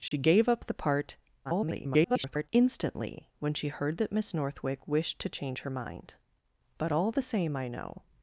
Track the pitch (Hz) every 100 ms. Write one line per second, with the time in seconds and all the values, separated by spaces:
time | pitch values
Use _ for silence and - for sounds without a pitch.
0 | - 143 151 190 226 240 - - 156 143
1 | - - _ _ - 185 226 - 135 139
2 | 165 247 - 147 - 240 247 - 156 -
3 | 113 - - _ 147 151 147 - 147 165
4 | 220 214 - 160 139 - 139 135 - 147
5 | 160 - - - 139 127 139 131 117 85
6 | - - _ _ _ _ _ _ 160 156
7 | 202 247 - 208 165 143 127 120 50 50
8 | _ _